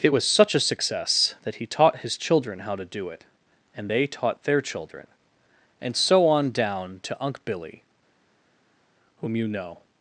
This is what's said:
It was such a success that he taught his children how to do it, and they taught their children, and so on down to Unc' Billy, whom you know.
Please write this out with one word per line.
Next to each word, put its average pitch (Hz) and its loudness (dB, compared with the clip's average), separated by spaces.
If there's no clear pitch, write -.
It 143 4
was 123 2
such - 4
a 147 2
success - -2
that - -8
he 113 -8
taught - 4
his - -6
children 123 0
how 101 -6
to 95 -10
do 95 -8
it, 80 -14
and 104 -10
they 120 2
taught - -4
their 143 2
children, 78 -12
and 123 -6
so 185 6
on 143 4
down 95 -2
to - -8
Unc' 135 -6
Billy, 85 -8
whom 113 -4
you 113 -2
know. 92 -8